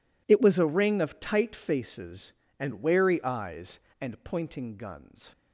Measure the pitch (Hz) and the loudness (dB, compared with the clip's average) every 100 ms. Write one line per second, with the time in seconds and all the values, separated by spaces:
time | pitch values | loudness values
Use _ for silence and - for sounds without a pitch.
0 | _ _ - 208 208 185 160 165 208 208 | _ _ 4 8 8 6 2 4 2 2
1 | 156 - - 214 226 - - 143 113 - | 0 -4 -2 0 0 -6 -2 -2 -2 -12
2 | 87 90 - _ _ _ 139 104 143 180 | -12 -12 -16 _ _ _ -8 -4 2 4
3 | 190 175 127 123 95 82 90 - _ _ | 4 2 -2 -4 -6 -10 -12 -16 _ _
4 | 131 107 - 175 160 - 120 101 107 76 | -10 -10 -8 -6 -6 -8 -10 -10 -14 -14
5 | - - - _ _ | -20 -20 -20 _ _